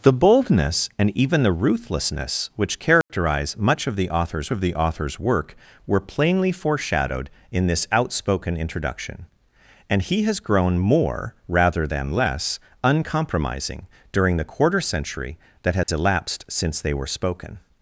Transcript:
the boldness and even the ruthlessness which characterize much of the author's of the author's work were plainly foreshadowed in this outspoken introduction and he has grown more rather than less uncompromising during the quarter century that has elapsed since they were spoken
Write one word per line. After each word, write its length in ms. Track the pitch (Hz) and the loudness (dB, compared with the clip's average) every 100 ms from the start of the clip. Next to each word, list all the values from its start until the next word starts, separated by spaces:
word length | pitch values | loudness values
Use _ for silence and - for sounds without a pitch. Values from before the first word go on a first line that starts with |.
the 100 | 139 | 4
boldness 760 | 127 180 247 254 113 71 - - - | 6 6 6 6 2 2 -2 -4 0
and 180 | 104 | 0
even 280 | - 131 165 | 2 0 4
the 80 | 113 | 2
ruthlessness 960 | 85 131 233 - 78 - 73 65 - - | 2 0 0 -2 -4 -2 -4 -6 -6 -8
which 240 | - 101 - | -4 -4 -2
characterize 760 | - 165 - - 82 73 71 | 2 2 2 -2 0 0 -4
much 300 | - 101 151 | -2 0 0
of 100 | - | -2
the 140 | 98 92 | -2 -2
author's 420 | 85 85 80 - | 0 -2 -4 -4
of 100 | 110 | -2
the 140 | 92 | -2
author's 440 | 78 80 - 73 - | 0 -2 -2 -6 -4
work 380 | 98 101 - - - - - | -2 -2 -2 -16 -20 -20 -2
were 160 | 98 | -2
plainly 500 | - - 156 185 185 | 0 0 2 2 0
foreshadowed 800 | 180 156 147 - 76 67 65 67 - _ | 0 -2 -2 -2 -2 0 -4 -8 -14 _
in 160 | 90 90 | 0 2
this 200 | 80 - | 0 2
outspoken 680 | 110 123 - - 95 - 85 | 0 0 -2 0 0 0 -4
introduction 720 | 80 90 71 - - - - _ _ _ _ _ _ | -4 -4 -6 -6 -12 -14 -18 _ _ _ _ _ _
and 120 | 101 | -2
he 220 | 90 196 | 0 0
has 180 | 214 208 | 0 -2
grown 360 | - 98 90 87 | 0 2 4 2
more 580 | 95 160 90 - - _ - | 4 2 2 -2 -8 _ -2
rather 400 | 87 87 87 76 | 4 4 2 -2
than 240 | 73 67 | -2 -2
less 480 | 90 113 65 - - _ _ | 0 -2 -2 -6 -8 _ _
uncompromising 1040 | 127 151 - 156 160 85 69 65 - 71 - _ _ | 0 0 0 -4 -2 -2 -2 -4 -8 -10 -14 _ _
during 240 | 95 92 85 | 2 2 2
the 80 | |
quarter 380 | 76 - 156 190 | -2 0 2 2
century 560 | - 78 69 - 65 80 _ _ | -2 -4 -4 -8 -10 -12 _ _
that 120 | 90 90 | -2 0
has 180 | 85 | 0
elapsed 500 | 78 92 92 - - - | 2 2 0 -2 -10 -8
since 320 | - 85 - | -4 -2 -2
they 120 | 78 | -2
were 140 | 69 67 | -2 -4
spoken 520 | - 92 87 - 101 _ _ | -4 -4 -4 -12 -16 _ _